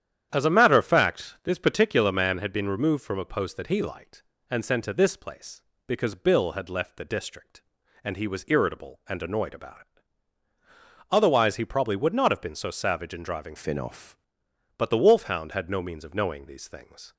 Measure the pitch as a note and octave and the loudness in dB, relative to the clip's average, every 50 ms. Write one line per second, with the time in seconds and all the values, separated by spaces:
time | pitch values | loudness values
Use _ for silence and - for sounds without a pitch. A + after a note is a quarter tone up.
0 | _ _ _ _ _ _ - C#3+ C3 D#3 E3+ G#3+ A#3+ G#3 C#3+ A#2 - - F3+ D#3 | _ _ _ _ _ _ -2 0 2 4 6 6 6 8 6 6 6 6 4 4
1 | A2+ F2 - - - - - _ _ - F3+ - - C#3 - - A3 G#3+ - C3 | 4 2 -2 -6 -16 -18 -18 _ _ -4 -4 0 0 0 2 2 0 2 4 2
2 | G#2+ G2 F#2+ F#2+ F#2 F#2 F#2 F2+ G2+ G2+ G2 G#2 G2+ G2+ G2 G2 C3+ D#3+ D#3 C3+ | 2 4 2 2 2 2 0 -2 -4 -4 -4 -4 -2 -2 -2 0 0 0 0 -2
3 | - - G2+ F#2+ F2+ _ - G#2+ G2 F2 - - F2+ - F#3+ G#3 D3 D#2+ - - | -2 -6 -4 -4 -4 _ -4 -6 -6 -4 -6 -10 -4 -4 -2 -2 -2 -6 -8 -14
4 | - _ - - _ _ _ _ _ _ B2+ A#2 A2 - C3 A#2+ G#2+ - G2 C#3+ | -20 _ -20 -20 _ _ _ _ _ _ -6 -4 -2 0 -2 -2 -2 -4 2 2
5 | F#3+ F3+ - _ - - C#2 - - - - - _ _ _ _ _ - A#2+ - | 2 2 2 _ -14 -16 -14 -14 -18 -20 -20 -20 _ _ _ _ _ -6 -4 -2
6 | - A2+ G2 F#2 _ F3+ F#3 C3+ F#2+ E2+ D2 G2 F2+ F2 F2+ F2+ F2+ - _ - | -2 -4 -4 0 _ 2 4 4 2 0 -4 -6 -8 -6 -6 -6 -6 -6 _ -14
7 | D#2+ - A2+ A2 - - - - _ _ _ - _ _ _ _ _ _ _ _ | -8 -6 -6 -6 -6 -8 -16 -18 _ _ _ -20 _ _ _ _ _ _ _ _
8 | _ A2 F#2 F#2+ G#2+ G#2 F#2+ F#2 - - D3+ C#3+ G#2 E2+ - - - C2+ C2+ _ | _ -8 -6 -4 -4 -4 -4 -6 -2 0 2 2 2 0 -2 -6 -14 -18 -18 _
9 | _ - G2 F2 E2+ E2 G2+ A2 F#2+ D2 - - - C2 - - - _ _ _ | _ -8 -8 -6 -4 -4 -2 -2 -4 -4 -8 -14 -16 -18 -18 -20 -20 _ _ _
10 | _ _ _ _ _ _ _ _ _ _ _ _ _ _ - - - - _ _ | _ _ _ _ _ _ _ _ _ _ _ _ _ _ -20 -20 -20 -20 _ _
11 | - _ - G#3+ A3 F3 C#3 A#2+ A2+ G#2+ F#2+ - A2+ - - C3+ C3 A2 G2+ G2 | -6 _ 2 4 6 6 6 6 4 4 2 -2 -8 -2 -2 -2 0 0 0 0
12 | B2 E3 F#3+ B3+ C4+ G#3+ G#2+ - - E2+ D2+ - - F#2 - - - G2+ F2+ E2+ | 0 0 0 2 2 2 0 0 -4 -10 -8 -6 -8 -6 -6 -2 -2 -2 -2 -2
13 | F2 E2+ - E2+ E2+ F2 E2+ D#2 D2+ E2 D#2 - - D#2+ D2 C#2 B1+ A#1 - - | -4 -10 -10 -10 -6 -6 -6 -6 -8 -12 -16 -8 -4 -4 -2 -2 -4 -6 -10 -14
14 | - - - _ _ _ _ _ _ _ _ _ _ _ _ - A#2 - A#2 A2+ | -20 -20 -20 _ _ _ _ _ _ _ _ _ _ _ _ -6 -2 0 2 4
15 | D3 G#3 A#3 G#3+ - - F#2+ E2 D#2+ D#2+ - G2 F2+ E2+ G2 F#2+ F2 F2 E2+ D#2 | 6 6 6 6 2 -4 -6 -6 -6 -6 -6 -6 -4 -4 -4 -4 -4 -6 -10 -10
16 | D#2 D2+ - G2+ G#2 F2+ D2+ C#2+ C#2 C#2+ C#2 - - - - D#2 - _ - - | -12 -8 -4 -2 -2 -2 -4 -8 -12 -16 -16 -16 -16 -16 -16 -18 -18 _ -20 -20
17 | - - _ | -20 -20 _